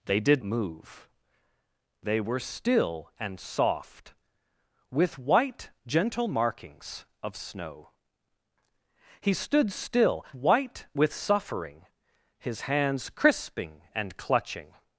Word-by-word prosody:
They 100 +1 +3
did 145 +4 +5
move, 100 -6 -5 0.9
they 110 +1 +1
were 115 +4 -2
still 120 - 0
and 100 -4 -6
soft, - - -2 0.8
with 160 +5 +2
white, 235 - +2 0.2
gentle 225 - +1
markings 115 - -3 0.2
of - - -6
snow. 60 0 -10 1.3
He 200 - +3
stood 285 +2 +2
still, 235 +5 +2
white 235 - +2
with 150 +1 +4
suffering, 195 - -2 0.5
his 115 -3 -6
hands 140 -1 0
crisping 85 - +2
and 100 -6 -4
clutching. - - -1
130 Hz, 100 wpm, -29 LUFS, -, 1.3 s, did